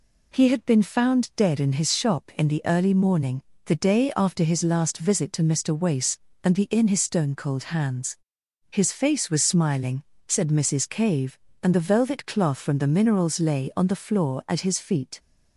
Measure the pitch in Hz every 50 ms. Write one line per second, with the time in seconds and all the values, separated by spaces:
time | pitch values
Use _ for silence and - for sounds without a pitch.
0 | _ _ _ _ _ _ - - 262 247 269 247 _ - 233 220 196 - - 247
1 | 240 254 262 254 233 - _ - 214 180 147 135 143 139 135 139 165 - - -
2 | - 233 180 139 _ - - - 156 147 147 156 - - 170 175 180 196 190 190
3 | 196 190 185 165 135 131 127 139 _ - - - _ - 160 151 - 190 202 233
4 | 262 277 - - 196 185 - - 170 156 175 156 170 165 170 170 165 156 - -
5 | 165 196 208 - 147 - - - 165 160 160 160 - - 156 151 180 180 147 131
6 | 123 - - _ - - - _ - 180 180 190 202 - - 220 233 202 202 196
7 | - - - 180 151 143 139 - - 143 135 135 - - 160 165 147 135 127 127
8 | 127 - - _ _ _ _ _ _ _ _ _ _ _ - 214 185 - - -
9 | 269 285 311 - - - 160 147 - - - 175 165 151 139 135 127 127 127 135
10 | - - - - _ - - - 180 147 151 151 139 - 147 135 - - - -
11 | 226 220 165 139 131 131 - _ _ - - _ - 185 175 185 160 170 202 226
12 | 254 247 285 - - - - 208 185 151 135 - - - 143 139 143 139 151 185
13 | 214 226 214 190 175 160 - - 165 156 147 135 131 - - - 180 185 202 -
14 | - - 214 196 165 135 131 135 - - 180 156 - 190 175 - - - 196 139
15 | 127 _ - - _ _ _ _ _ _ _